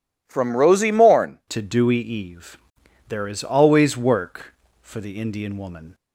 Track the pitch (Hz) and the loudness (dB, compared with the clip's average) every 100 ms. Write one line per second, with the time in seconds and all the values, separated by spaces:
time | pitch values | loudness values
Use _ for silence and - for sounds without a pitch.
0 | _ _ _ 139 123 120 156 196 220 214 | _ _ _ -6 -4 2 2 2 0 4
1 | 226 143 80 69 _ 117 101 120 120 120 | 6 6 0 -10 _ -10 -2 0 2 0
2 | 113 113 90 87 - - _ _ _ _ | -4 -10 -10 -16 -20 -20 _ _ _ _
3 | _ 107 101 101 - 135 151 151 147 123 | _ -10 -8 -10 -4 4 6 6 2 0
4 | 120 107 87 - - _ _ _ _ 113 | -2 -2 -4 -16 -20 _ _ _ _ -14
5 | 101 98 110 104 104 101 95 85 80 92 | -12 -10 -10 -8 -10 -10 -12 -16 -20 _
6 | _ | _